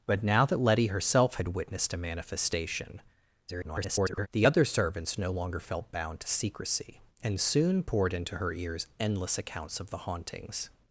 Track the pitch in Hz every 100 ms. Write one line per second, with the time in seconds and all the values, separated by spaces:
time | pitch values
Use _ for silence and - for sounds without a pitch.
0 | - 101 107 107 139 160 120 110 113 98
1 | - - 123 - 87 92 - 95 - 87
2 | 85 85 - 82 - 85 80 - - -
3 | - _ _ _ - 90 82 80 95 -
4 | 95 - 101 110 110 180 139 - 87 85
5 | 85 - 92 92 90 85 - 85 - 85
6 | 80 - - - 107 - - - - -
7 | - _ 117 95 - 143 170 190 175 110
8 | 92 90 87 87 87 85 87 82 - -
9 | 107 101 90 - - 87 78 - 95 -
10 | - 87 87 - - - - _ _